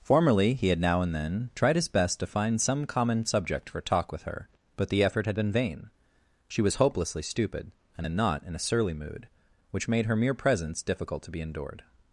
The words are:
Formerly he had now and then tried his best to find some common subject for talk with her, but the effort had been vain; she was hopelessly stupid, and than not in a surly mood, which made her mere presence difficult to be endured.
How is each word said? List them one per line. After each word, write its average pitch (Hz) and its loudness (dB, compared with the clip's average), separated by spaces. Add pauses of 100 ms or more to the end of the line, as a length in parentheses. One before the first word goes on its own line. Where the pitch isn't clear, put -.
Formerly 131 4
he 104 2
had 85 4
now 87 4
and 87 0
then 85 -4
tried 135 2
his 170 0
best 92 0
to - -4
find 110 0
some 139 0
common 117 0
subject 85 -2
for 87 -6
talk - 0
with - -10
her, - -10 (260)
but 98 -2
the 101 4
effort 98 2
had 104 -2
been 104 0
vain; 110 -2 (560)
she - 0
was 101 2
hopelessly 87 0
stupid, - -4 (280)
and - -4
than 82 -4
not 95 0
in 85 -10
a - -8
surly 110 0
mood, 76 -10 (420)
which - -4
made 117 2
her 110 0
mere 123 0
presence 87 0
difficult 85 -4
to - -14
be 85 -8
endured. 76 -8 (280)